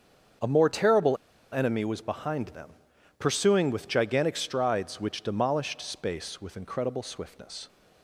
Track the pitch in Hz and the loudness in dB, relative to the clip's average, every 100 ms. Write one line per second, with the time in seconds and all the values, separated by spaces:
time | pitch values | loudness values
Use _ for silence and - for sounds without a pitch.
0 | _ _ _ _ 127 147 160 - 208 220 | _ _ _ _ 2 4 4 4 4 6
1 | 147 127 _ _ _ 131 131 113 107 107 | 4 0 _ _ _ -2 0 0 0 -4
2 | - - 151 151 95 85 73 - _ _ | -6 -6 -4 -4 -6 -10 -16 -20 _ _
3 | _ _ 143 - 202 196 156 110 - 123 | _ _ -2 2 4 4 2 0 0 0
4 | 113 131 156 - - 131 127 107 92 - | 2 2 0 -2 -4 0 2 0 -2 -4
5 | 104 - - 104 123 151 156 - - - | -4 -4 -4 0 0 0 -4 -8 -10 -6
6 | 95 82 - - 95 95 90 - 127 127 | -6 -6 -8 -12 -12 -12 -8 -4 -4 -4
7 | - - 131 - - - - _ _ _ | -10 -12 -12 -14 -16 -14 -16 _ _ _